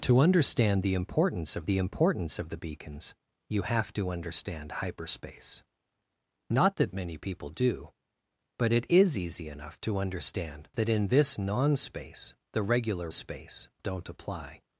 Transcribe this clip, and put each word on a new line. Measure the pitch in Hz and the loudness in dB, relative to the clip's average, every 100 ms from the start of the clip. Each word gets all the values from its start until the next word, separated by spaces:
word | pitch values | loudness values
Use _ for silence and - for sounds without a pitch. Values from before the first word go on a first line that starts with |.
To | - 123 | 6 6
understand | 160 185 143 - 110 98 | 6 6 4 4 4 4
the | 95 | 2
importance | 92 90 - 180 104 80 | 0 0 0 0 0 -2
of | 87 | -4
the | 80 95 | 0 0
importance | 92 - 170 123 82 - | 0 2 2 2 -4 -4
of | 80 | -6
the | 85 | -6
beacons, | 80 73 - 73 - - _ _ _ | -8 -8 -10 -12 -12 -18 _ _ _
you | 104 | -2
have | - 117 104 | 0 -2 -2
to | - 92 | -4 -2
understand | 87 82 - - 80 76 | -4 -4 -6 -6 -8 -8
hyperspace. | - 95 - 82 - 73 - - - _ _ _ _ _ _ _ _ _ | -6 -6 -6 -8 -8 -10 -12 -10 -10 _ _ _ _ _ _ _ _ _
Not | 120 185 | 4 4
that | - 107 | 4 0
many | 92 90 78 | 0 -6 -6
people | 98 90 73 | -6 -6 -8
do, | - 127 76 - _ _ _ _ _ _ - | 0 0 0 -10 _ _ _ _ _ _ -2
but | 113 | 2
it | 117 - | 2 6
is | 175 196 123 | 6 6 2
easy | 87 - 78 | -2 -4 -8
enough | 69 - - | -8 -12 -6
to | - 101 | -2 0
understand | 95 87 - 98 82 76 - | 0 -2 -4 -4 -6 -10 -8
that | - 110 | -2 2
in | 110 98 | 2 4
this | 127 151 - | 4 4 0
non | 98 107 143 143 | 0 2 2 2
space | - 82 76 - - - _ | -2 -6 -8 -8 -8 -10 _
the | 113 | -2
regular | 101 120 110 90 82 | 2 2 2 -2 -2
space | - - 73 - - - _ | -4 -4 -10 -6 -6 -8 _
don't | 98 92 - | -4 -4 -6
apply. | - - 87 76 76 _ | -10 -8 -8 -8 -14 _